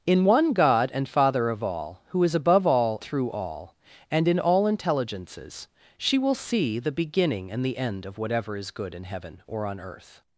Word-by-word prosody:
In 185 +1 +5
one 275 +10 +5
God 125 - +4
and 135 0 -2
Father 135 -4 +2
of 115 -2 -5
all, 85 0 -6
who 180 -1 0
is 170 -1 +2
above 175 +4 +4
all, 115 -7 +2
through 130 -5 -3
all, 95 -7 -9 0.4
and 160 +2 +2
in 175 +1 +3
all 185 +4 +3
intelligences, 135 - -4 0.3
she 270 - +2
will 270 0 +1
see 170 - -2
the 150 +4 -3
beginning 150 - -1
and 125 +4 -4
the 130 -1 -3
end 100 -7 -5
of 100 +2 -13
whatever 110 -2 -3
is 100 -1 -8
good 90 -2 -9
in 90 +1 -12
Heaven 90 -4 -11
or 110 -1 -6
on 100 -1 -7
earth. 95 -1 -16
125 Hz, 195 wpm, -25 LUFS, -, 0.4 s, In